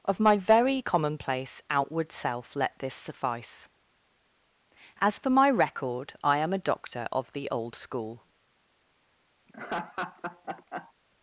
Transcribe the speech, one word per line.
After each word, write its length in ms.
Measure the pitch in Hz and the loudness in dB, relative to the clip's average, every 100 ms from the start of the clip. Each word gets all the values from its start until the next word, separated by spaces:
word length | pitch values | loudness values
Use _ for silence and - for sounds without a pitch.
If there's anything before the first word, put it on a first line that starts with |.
Of 160 | - 190 | -2 4
my 160 | 214 | 4
very 460 | 208 185 220 254 269 | 4 6 6 6 0
commonplace 800 | - 170 151 151 - 131 135 - _ | 0 0 0 -2 -4 -4 -6 -12 _
outward 400 | 143 139 160 160 | 0 0 -2 -4
self 460 | - 139 123 - 139 | -4 -4 -4 -6 -2
let 240 | 131 _ | -2 _
this 140 | 135 | -6
suffice. 760 | - - - 131 117 - - - _ _ _ _ _ _ _ _ _ _ _ - - | -6 -8 -6 -4 -4 -8 -14 -16 _ _ _ _ _ _ _ _ _ _ _ -20 0
As 160 | 202 - | 0 0
for 120 | 262 | 2
my 200 | 262 277 | 6 6
record, 640 | 233 151 - 131 123 143 - | 4 0 0 -4 -6 -8 -2
I 140 | 147 143 | 2 2
am 160 | 160 | 2
a 120 | 185 151 | 0 0
doctor 400 | - - 123 113 | -2 -4 -8 -4
of 180 | 127 123 | -4 -4
the 180 | 143 139 | -10 -4
old 260 | 120 117 - | -4 -4 -8
school. 480 | - 131 110 117 _ _ _ _ _ _ _ _ _ _ _ _ _ - - - - - 185 - 175 - - 180 _ 185 - _ _ _ | -8 -6 -8 -12 _ _ _ _ _ _ _ _ _ _ _ _ _ -18 -8 -8 -8 -10 -10 -10 -14 -12 -14 -14 _ -14 -14 _ _ _